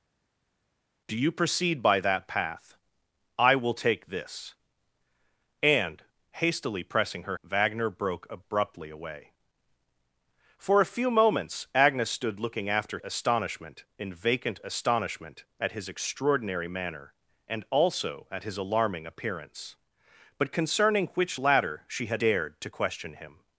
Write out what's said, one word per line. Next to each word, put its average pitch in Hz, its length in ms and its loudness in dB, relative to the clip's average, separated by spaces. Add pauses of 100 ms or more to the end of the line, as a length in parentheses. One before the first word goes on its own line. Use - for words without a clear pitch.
(1040)
Do 110 120 -4
you 139 120 2
proceed 165 520 0
by 101 180 6
that 95 280 0
path; 82 500 -6 (600)
I 127 180 6
will 120 180 0
take 113 320 0
this." - 480 -10 (1080)
And, 107 400 2 (300)
hastily 123 500 -2
pressing 98 420 -2
her 95 200 -6
Wagner 107 460 0
broke 92 380 -4
abruptly 95 640 -2
away. 78 440 -14 (1200)
For 202 240 6
a - 100 2
few 247 200 0
moments 208 640 2
Agnes 131 340 6
stood 107 300 -4
looking 110 280 -4
after 104 360 -2
astonishment 98 800 -2 (160)
in 98 140 -6
vacant 113 500 -2
astonishment 98 800 -2 (160)
at 101 140 -2
his 98 160 -8
extraordinary 101 800 -2
manner, 85 440 -8 (360)
and 110 220 -6
also 135 600 0
at 95 140 -8
his 98 120 -6
alarming 98 480 0
appearance, 82 680 -10 (640)
but 139 140 -2
concerning 202 540 2
which 180 340 -4
latter 127 480 2
she - 180 -6
had 110 180 -2
dared 98 440 0
to - 100 -8
question 87 440 -4
him. 76 260 -18 (180)